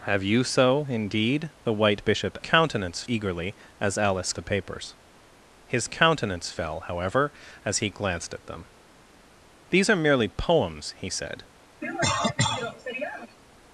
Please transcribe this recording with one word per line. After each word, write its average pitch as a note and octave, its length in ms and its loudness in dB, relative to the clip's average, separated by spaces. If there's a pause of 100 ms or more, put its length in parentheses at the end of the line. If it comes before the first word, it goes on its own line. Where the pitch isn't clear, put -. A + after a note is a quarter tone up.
"Have G2+ 180 0
you A2 200 2
so, C3+ 460 4
indeed?" A#2 600 -2 (120)
the A2+ 120 0
White G#2 280 4
Bishop - 360 0
countenance A#2 680 0
eagerly, G2+ 480 -2 (240)
as G#2 200 0
Alice F#2+ 340 0
the - 80 -8
papers. - 540 -6 (720)
His B2 200 -2
countenance B2 640 2
fell, D#2+ 360 -8
however, F#2 440 -2 (320)
as G#2+ 140 -4
he G#2 140 -2
glanced F2+ 420 -4
at - 140 -14
them. E2+ 180 -14 (1040)
"These F#3+ 220 4
are E3+ 140 4
merely C3 220 6
poems," F#2+ 720 0
he F#2 140 -8
said. - 320 -8 (2250)